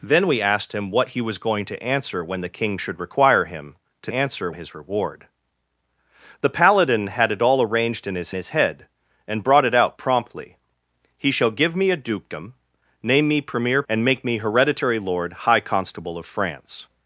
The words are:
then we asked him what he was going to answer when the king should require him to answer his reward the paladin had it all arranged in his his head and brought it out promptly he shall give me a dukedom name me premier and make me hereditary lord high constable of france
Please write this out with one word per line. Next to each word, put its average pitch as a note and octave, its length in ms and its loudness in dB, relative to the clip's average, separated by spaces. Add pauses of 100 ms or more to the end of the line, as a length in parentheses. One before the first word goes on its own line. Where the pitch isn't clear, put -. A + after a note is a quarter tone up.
then D3+ 240 2
we C#3 160 0
asked G2+ 320 0
him G#2 160 -4
what A#2+ 200 0
he B2 120 -6
was A2 160 -4
going G#2 280 -2
to - 180 -10
answer B2 400 -4
when F2+ 180 -4
the F2 80 -6
king G#2 280 -4
should F2+ 220 -8
require G#2+ 460 4
him D#2 300 -12 (260)
to - 100 -8
answer A#2+ 420 -4
his E2+ 240 -14
reward D#2+ 520 -6 (1160)
the C#3+ 80 2
paladin D#3+ 580 4
had G#2+ 240 0
it G2+ 100 -2
all C3 200 4
arranged A2+ 440 0
in F#2+ 100 -4
his F2 180 -4
his F#2 160 -6
head G2+ 380 0 (400)
and G#2+ 160 -4
brought C#3 220 6
it A#2+ 100 0
out A#2 220 4
promptly A#2+ 600 -4 (600)
he C#3 120 2
shall A#2+ 200 2
give D#3 240 0
me F#3+ 140 0
a F3+ 80 0
dukedom G#2 560 -8 (500)
name C#3 260 2
me D3+ 120 2
premier B2 480 -2
and A2 180 0
make C3 180 0
me A#2+ 140 -2
hereditary A#2+ 640 2
lord F2+ 340 -2
high A#2 260 4
constable F2 600 -4
of E2 80 -14
france - 580 -6 (200)